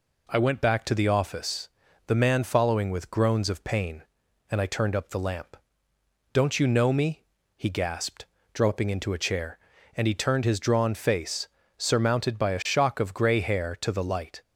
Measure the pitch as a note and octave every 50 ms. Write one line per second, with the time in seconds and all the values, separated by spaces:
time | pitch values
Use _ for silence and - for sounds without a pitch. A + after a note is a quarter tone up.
0 | _ _ _ _ _ - - A#2 A#2 C3 C#3 A#2+ - A#2 A2+ A2 - - A2+ G#2+
1 | G#2 G#2 G#2 G2+ F#2+ - - E2 - - - - - _ _ _ _ _ _ _
2 | _ - A2+ A#2 B2 B2+ B2+ B2+ A#2+ - - A#2+ A#2 A#2+ A2+ G#2+ G2+ F#2+ F#2 F2+
3 | - - - A2+ A2+ A2+ A2+ A2 G2+ F#2+ F#2 - _ - - G#2+ F#2+ E2+ D#2+ D#2
4 | - _ _ _ _ _ _ _ _ _ A#2 G#2 G2 F#2+ - - A2+ G#2 G2 G2+
5 | F#2 _ - G2 F#2 F#2+ F#2 E2+ D#2 _ - - _ _ _ _ _ _ _ _
6 | _ _ _ _ _ _ _ C3 C3+ D3 - - C#3+ C3 A#2 A#2+ A#2+ B2+ C3+ C#3
7 | D3 D#3+ D#3 _ _ _ _ _ _ _ _ _ - G#2 F2 - F2+ E2+ E2+ E2
8 | - - _ - - _ _ _ _ _ _ - A#2 G#2+ G#2 - G#2+ G2+ G2 F#2+
9 | - G#2 F#2 E2+ - - G2+ F2 E2 D#2+ - _ _ _ _ - - _ _ -
10 | A2+ A2 G#2 - - C3+ C3 C3 A#2+ A#2+ A2 G2 - A#2+ A#2 A2+ A2+ A2+ A2 -
11 | - A#2 G#2+ F2+ D#2 - - - - _ _ _ _ _ _ _ - - C3 A#2
12 | A2+ A2+ A#2+ B2 - C3 A2+ G#2+ A2 G2 F#2+ F2+ - - - D3 C#3 C3 - -
13 | A2 F#2+ - - A2+ A2+ A#2 A2+ F2+ - G#2 F#2 E2+ E2+ F2 - - - G2 G2
14 | F#2 F2+ F#2+ F2+ E2 - - - _ _ _